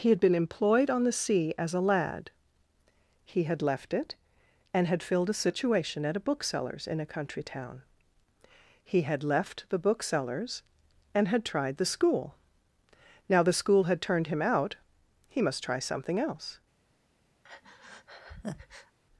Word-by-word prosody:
He 230 - +4
had 225 - +6
been 190 -2 +6
employed 210 - +3
on 250 -2 +2
the 245 - +4
sea 180 -9 +1
as 170 +1 -2
a 180 +1 +1
lad. 195 -5 +1 0.9
He 180 - -1
had 165 -1 -3
left 140 -3 -2
it, 280 +5 -3 0.6
and 180 -2 +3
had 180 -1 0
filled 180 0 0
a 215 - 0
situation 180 - 0
at 150 +6 -1
a 200 - -9
bookseller's 285 +1 -3
in 160 - -3
a 155 - -4
country 150 -1 -8
town. 130 -1 -11 1.0
He 180 - +1
had 150 -1 -3
left 145 +6 -1
the 190 - -1
bookseller's, 180 - -1 0.5
and 205 0 +3
had 235 +2 +1
tried 135 -3 -2
the 185 - 0
school. 345 - +1 0.9
Now 180 -3 +6
the 180 +1 +4
school 195 +2 +5
had 180 -2 +1
turned 165 -3 0
him 155 -3 -2
out, - - +1 0.5
he - - -2
must - - 0
try - - -3
something - - -3
else. - - -5
180 Hz, 150 wpm, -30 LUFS, 155-205 Hz, 1.0 s, had